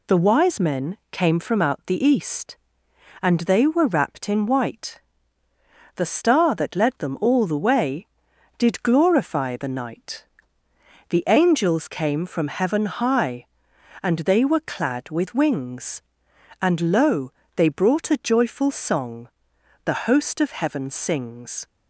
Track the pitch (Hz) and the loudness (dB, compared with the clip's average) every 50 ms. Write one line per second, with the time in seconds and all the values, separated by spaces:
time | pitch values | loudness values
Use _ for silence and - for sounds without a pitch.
0 | _ - 196 175 170 202 220 277 349 370 - - 185 156 139 131 131 156 202 _ | _ 2 2 4 4 4 4 4 4 2 2 0 -2 0 0 -2 -4 -6 -8 _
1 | _ _ - - 185 165 160 170 - - 233 208 170 143 135 _ _ - 185 - | _ _ -4 0 2 2 2 0 0 -2 0 0 0 0 -2 _ _ -4 -2 2
2 | - 285 294 165 - - - - - - - _ _ _ _ _ _ _ _ _ | 4 2 2 2 0 -8 -12 -12 -14 -16 -20 _ _ _ _ _ _ _ _ _
3 | _ - - - - 180 175 160 170 190 190 208 269 311 311 339 320 233 175 151 | _ -20 -12 -2 0 2 2 2 2 2 2 2 2 2 2 2 0 2 2 0
4 | 139 - _ - - - 208 214 208 214 262 269 233 143 - _ - - - - | -2 -2 _ -10 -4 -2 -2 0 0 0 0 0 0 -2 -6 _ -16 -18 -18 -18
5 | _ _ _ _ _ _ _ _ _ _ _ _ _ _ _ _ - - _ - | _ _ _ _ _ _ _ _ _ _ _ _ _ _ _ _ -20 -18 _ -6
6 | 180 - - - - 226 254 302 349 320 220 175 156 - - 175 214 254 - _ | -6 -6 -6 -2 2 2 4 4 4 2 2 0 -4 -4 0 0 0 0 0 _
7 | - 135 135 - 208 233 262 254 220 170 156 147 165 233 269 262 175 135 135 170 | -6 -6 -4 -2 0 2 2 2 2 0 -2 0 0 2 2 2 0 0 -4 -6
8 | - _ _ _ _ _ _ _ _ _ _ _ 240 233 185 - - 240 240 277 | -10 _ _ _ _ _ _ _ _ _ _ _ 0 0 0 0 0 2 4 4
9 | 320 359 349 277 175 - - 151 135 127 123 120 - 131 131 131 123 117 113 _ | 4 4 4 2 0 0 -4 -4 -2 -2 -4 -6 -6 -6 -4 -6 -6 -8 -12 _
10 | _ - - - _ _ _ _ _ _ _ _ _ _ _ _ _ _ - - | _ -16 -16 -16 _ _ _ _ _ _ _ _ _ _ _ _ _ _ -20 -20
11 | _ _ - 175 - - 208 277 339 359 320 - 214 180 165 160 - - - - | _ _ -2 0 2 4 4 6 6 6 4 4 2 2 0 0 -2 -8 -8 -4
12 | 165 151 143 151 180 180 - 175 151 143 - - 185 175 214 208 214 196 156 - | -2 -2 -2 -2 -4 -4 -4 -4 -4 -4 -2 -4 -2 -2 0 -2 -2 -2 -4 -2
13 | 233 254 269 254 180 131 123 123 - _ _ _ _ _ _ _ _ _ - - | -2 0 0 0 0 -2 -6 -10 -16 _ _ _ _ _ _ _ _ _ -18 -6
14 | - 185 170 156 156 190 190 220 262 277 320 311 _ - - - 165 131 123 123 | -2 -2 -2 0 2 2 4 4 4 2 0 -2 _ -6 -6 -4 -4 -4 -4 -6
15 | - - 156 165 190 190 - 247 302 302 254 147 127 123 123 123 - - - - | -10 -6 -4 -4 -4 -2 0 0 2 2 2 0 -4 -6 -10 -10 -12 -14 -14 -16
16 | _ _ _ _ _ _ _ _ _ _ - _ 185 185 175 156 170 165 180 226 | _ _ _ _ _ _ _ _ _ _ -8 _ 0 0 0 2 0 2 2 2
17 | 285 311 214 147 131 131 _ _ _ _ _ - 170 156 147 - 180 220 277 320 | 2 2 0 -2 -4 -8 _ _ _ _ _ 2 2 2 2 2 2 2 2 2
18 | - - 311 - - - 226 233 240 226 - - 277 277 - - - - 180 147 | 0 -2 -2 -2 0 0 2 2 2 0 -2 -2 -2 -2 -2 -4 -4 -4 -2 -2
19 | 127 120 117 117 120 - _ _ _ _ _ _ _ _ _ _ _ - 139 - | -2 -6 -10 -14 -16 -20 _ _ _ _ _ _ _ _ _ _ _ -6 -4 -4
20 | - - 254 294 - - - - 302 - - - 170 147 - 143 135 135 - - | 0 2 2 2 2 -2 -2 -4 -4 -4 -2 -6 -6 -4 -4 -6 -8 -6 -8 -8
21 | - - - 139 123 117 117 120 123 - - - - _ _ _ _ | -4 -4 -2 -4 -4 -8 -12 -14 -14 -14 -12 -14 -14 _ _ _ _